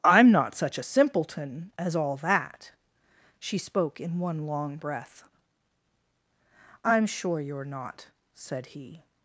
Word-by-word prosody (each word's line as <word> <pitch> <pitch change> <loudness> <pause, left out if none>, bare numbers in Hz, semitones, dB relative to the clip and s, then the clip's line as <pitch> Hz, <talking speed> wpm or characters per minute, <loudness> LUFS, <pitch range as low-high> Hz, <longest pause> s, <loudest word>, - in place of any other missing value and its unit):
I'm 235 +2 +11
not - - +3
such - - -3
a - - -6
simpleton 170 - 0
as 175 0 -3
all 145 -4 -1
that." 190 +7 0 0.7
She 200 - -4
spoke 170 -5 -3
in 170 +1 -5
one 170 -4 -4
long 145 -1 -5
breath. 150 -2 -9 1.6
"I'm 225 -1 +5
sure 175 -5 -3
you're 140 -1 -8
not," 135 -3 -11 0.3
said 130 -1 -9
he. 145 +3 -17
160 Hz, 130 wpm, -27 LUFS, 145-185 Hz, 1.6 s, I'm